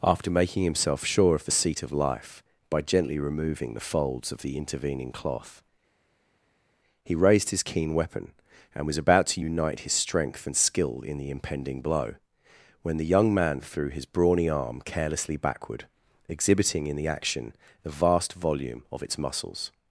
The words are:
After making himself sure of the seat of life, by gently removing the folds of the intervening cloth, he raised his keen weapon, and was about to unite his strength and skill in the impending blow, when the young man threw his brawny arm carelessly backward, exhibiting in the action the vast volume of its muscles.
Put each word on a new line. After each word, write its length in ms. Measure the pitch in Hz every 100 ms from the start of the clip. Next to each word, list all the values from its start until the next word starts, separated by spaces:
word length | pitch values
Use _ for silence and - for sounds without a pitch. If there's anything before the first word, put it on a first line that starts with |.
After 280 | - 85 92
making 320 | 87 90 98
himself 420 | 90 78 - 71
sure 300 | - - 92
of 100 | 78
the 60 | -
seat 320 | - 87 76
of 100 | 67
life, 500 | 71 69 62 - - _ _ _
by 100 | 78
gently 400 | 76 92 73 73
removing 540 | 71 76 80 76 62
the 80 | 57
folds 500 | - 82 69 64 -
of 80 | -
the 160 | 69 69
intervening 560 | 73 69 71 67 64
cloth, 500 | - 76 60 - - _ _ _ _ _ _ _ _ _ _ _ _ _ _
he 100 | -
raised 360 | 82 95 104 -
his 120 | 98
keen 300 | - 85 78
weapon, 400 | 80 80 - - _ _ - _
and 120 | - 76
was 100 | 76
about 300 | 76 90 -
to 140 | -
unite 420 | 80 82 78 -
his 120 | -
strength 540 | - - 87 71 - -
and 80 |
skill 460 | 71 - - 76 62
in 160 | - 71
the 140 | 69
impending 500 | 69 - 71 67 65
blow, 340 | 73 80 57 - _ _ _ - _ _
when 140 | 85 78
the 80 |
young 300 | 80 95 110
man 260 | 101 82 67
threw 280 | - - 71
his 160 | 73
brawny 440 | - 87 87 87 82
arm 320 | 76 62 64
carelessly 520 | - 87 78 76 -
backward, 520 | 73 73 - - 55 - _ _ _ -
exhibiting 580 | 80 - 101 101 80 73
in 80 |
the 140 | 71 78
action 480 | 76 - - 57 - _ _
the 80 | 78
vast 420 | 73 85 87 -
volume 520 | 90 85 73 64 60 -
of 100 | -
its 160 | - -
muscles. 540 | 69 - 50 50 - _ _